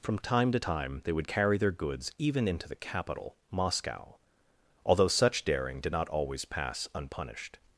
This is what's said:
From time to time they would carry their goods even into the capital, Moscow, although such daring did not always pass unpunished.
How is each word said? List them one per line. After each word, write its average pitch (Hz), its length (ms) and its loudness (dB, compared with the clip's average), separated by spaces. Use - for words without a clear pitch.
From 107 160 0
time 123 340 2
to 120 80 2
time 71 480 -2
they 85 80 0
would 78 160 0
carry 104 300 4
their 98 160 2
goods 71 460 -4
even 139 280 2
into 87 220 -2
the - 80 -10
capital, - 600 -6
Moscow, 90 680 -2
although 92 240 8
such - 360 2
daring 67 360 0
did 76 140 -4
not 80 160 0
always 69 360 -2
pass - 520 -6
unpunished. 69 640 -10